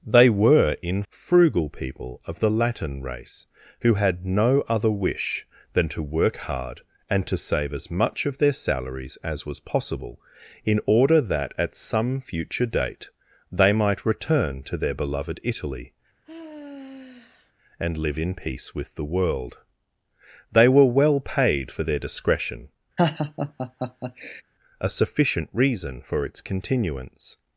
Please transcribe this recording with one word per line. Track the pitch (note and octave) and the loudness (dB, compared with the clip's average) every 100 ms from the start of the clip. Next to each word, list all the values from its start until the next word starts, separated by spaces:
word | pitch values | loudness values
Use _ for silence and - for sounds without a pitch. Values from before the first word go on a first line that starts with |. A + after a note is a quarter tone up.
They | - A#2+ B2+ | 6 6 6
were, | G2+ A2 D3 D#2+ - | 6 6 6 4 0
in | E2+ F#2+ G2+ | -2 -4 -4
frugal | - - F3+ E3+ F#2 D2+ | -14 2 4 6 2 -2
people | - C#2 - B1+ B1 - | -6 -8 -8 -12 -10 -12
of | - | -2
the | G#2+ | 0
Latin | A2 A#2+ - D2+ C#2 | 2 0 -2 -6 -6
race | C2 B1 - - - _ - _ | -8 -10 -12 -18 -20 _ -20 _
who | A#2+ | 2
had | G2+ G2+ F2+ | 4 2 0
no | F#2 F#2+ A2+ C#3 - | -2 2 2 2 0
other | A2 A2 | 0 0
wish | G2+ F#2 - - - - _ _ | 0 -2 -2 -6 -8 -10 _ _
than | - D#2+ | 0 0
to | - | -4
work | D2 D#2 G2 - | -4 0 0 0
hard | - C2+ B1+ B1 _ _ _ | -6 -6 -6 -12 _ _ _
and | G2 - | -2 0
to | F2+ | -4
save | - D#2 D2 | 0 -2 -2
as | C#2 - | -6 -6
much | F2 A#2+ - | -2 -2 -2
of | D3 B2+ | -6 0
their | C#3+ | 0
salaries | C3+ - C2+ C2 C2 C2 - | 0 -2 -2 -4 -8 -10 -8
as | E2+ D2+ D2 | -6 -4 -6
was | C#2+ | -10
possible | - C3+ - C#2 B1 A#1 _ - - - | -4 -4 -2 -6 -8 -14 _ -20 -20 -6
in | - G#2 | 0 2
order | - A2 C3+ D#3+ | 4 4 6 4
that | A2 D2+ C2+ - | 2 -2 -2 -4
at | E2+ | -4
some | - - A2 A#2+ C3+ | -4 -2 -2 0 -4
future | - E2 - - A#2+ | -4 -6 -6 -4 -2
date | D#2+ B1+ - - _ _ _ _ | 0 -2 -6 -18 _ _ _ _
they | F2+ G2 | 4 4
might | G#2+ G#2 G2 | 6 2 2
return | A2+ - - D#3 D#2+ C2+ | 0 -2 0 0 2 -4
to | - D#2+ | -6 -2
their | D2 | -2
beloved | C2+ C#2+ C#2+ C#2+ - | -2 -4 -4 -4 -6
Italy, | - - D2 B1+ B1 _ _ _ - D#4+ D#4+ D4+ C#4+ C#4 C4+ C4+ C4 B3 A#3 _ _ _ _ _ | -6 -4 -6 -8 -12 _ _ _ -20 -16 -16 -16 -14 -14 -16 -16 -18 -20 -20 _ _ _ _ _
and | E2+ D#2+ | -4 -2
live | D#2 D2 | -4 -2
in | E2+ | -4
peace | F#2 D#2 C2 - | -4 -6 -8 -8
with | D2 C#2 - | -8 -8 -8
the | |
world; | D2+ F2+ F2+ C#2 B1+ - _ _ _ _ _ _ - - _ | -4 0 0 0 -6 -14 _ _ _ _ _ _ -20 -20 _
they | A2+ B2 | 6 8
were | C3+ C3 | 8 6
well | B2 D3+ C#3 | 6 4 2
paid | - - B2 C#2+ B1+ | -2 0 2 2 -2
for | - | -4
their | D#2 D2 | -2 -2
discretion, | C2 - - D#2 - A1+ B1+ _ _ - E3 D#3 D3+ - D3 _ B2+ _ B2 _ B2 - - - _ _ _ _ | -4 -2 0 0 -2 -8 -14 _ _ 2 2 2 -8 -6 -10 _ -10 _ -10 _ -12 -12 -18 -18 _ _ _ _
a | G2 | -4
sufficient | - A2 - C#3+ - D#2 | 0 -2 0 0 0 -4
reason | G#2+ C#3 G#2 D#2+ B1+ | 0 0 0 -6 -10
for | - D#2 | -4 -2
its | C#2 - | -2 -8
continuance. | - F#2+ - C3 F#2+ C2+ C2 - - - _ | -6 -6 -2 0 0 -4 -10 -14 -14 -16 _